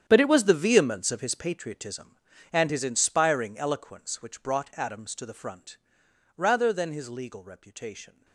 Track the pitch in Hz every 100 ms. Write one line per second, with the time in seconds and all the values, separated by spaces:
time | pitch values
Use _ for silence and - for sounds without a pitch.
0 | _ 220 277 302 202 160 196 233 135 101
1 | - 120 123 - 175 170 120 98 104 -
2 | - _ _ - - 165 160 147 127 117
3 | - 160 160 139 107 110 147 143 - 101
4 | - - 113 - 135 135 139 - 123 107
5 | 107 - 117 - 120 92 - - _ _
6 | _ _ _ - 190 240 233 180 170 151
7 | 123 123 127 104 92 90 - - 117 98
8 | - _ _